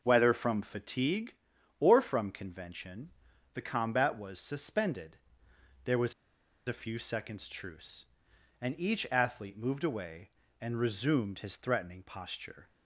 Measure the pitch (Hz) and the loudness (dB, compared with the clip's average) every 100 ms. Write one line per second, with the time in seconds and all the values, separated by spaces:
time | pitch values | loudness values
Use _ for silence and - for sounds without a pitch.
0 | 123 120 120 117 120 110 - 104 - - | 8 8 8 6 2 0 -4 -10 -6 -2
1 | 131 202 226 _ _ _ _ _ 156 240 | 0 0 -6 _ _ _ _ _ 8 8
2 | 269 123 101 - 95 87 87 90 92 92 | 6 -2 -2 -6 -10 -8 -10 -10 -12 -12
3 | 165 - - _ _ - - 127 113 117 | -14 -18 -20 _ _ -10 -4 -2 2 4
4 | 139 110 98 95 - 143 - - 214 107 | 2 0 -10 -8 -6 -6 -2 0 0 -2
5 | 80 - _ _ _ - - - - 123 | -10 -18 _ _ _ -20 -20 -10 0 2
6 | 120 - _ _ _ _ - 117 117 113 | 2 -2 _ _ _ _ -8 -6 -6 -6
7 | - 110 110 107 - - 95 78 - - | -4 -6 -6 -10 -10 -10 -12 -12 -16 -16
8 | - _ _ _ _ _ 127 - 180 220 | -20 _ _ _ _ _ -6 -4 -2 -2
9 | - 127 123 - 101 101 120 139 165 110 | 0 2 2 0 -12 -4 -2 0 -2 -2
10 | 87 82 98 _ _ _ 117 117 120 101 | -6 -10 -18 _ _ _ -4 0 0 0
11 | 131 147 101 95 101 - - 117 87 92 | 2 2 0 -6 -10 -8 -2 -2 -2 -14
12 | - 98 90 - - - - _ | -14 -12 -10 -10 -12 -16 -20 _